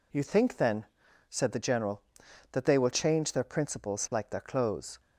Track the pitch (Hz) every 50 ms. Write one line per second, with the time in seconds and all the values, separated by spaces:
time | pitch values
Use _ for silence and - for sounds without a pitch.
0 | _ _ - 143 139 - - 202 247 247 - - 147 117 104 107 110 _ _ _
1 | _ _ _ _ _ _ - - - 117 123 120 - - 127 117 110 101 104 -
2 | _ _ _ - - - - - - _ - 131 - - 143 135 123 123 - -
3 | - 156 160 160 156 - - 135 123 - - 160 147 - - 117 - 104 101 104
4 | - - 120 110 104 _ - 98 - - - 135 123 110 98 73 - - - -
5 | _ _ _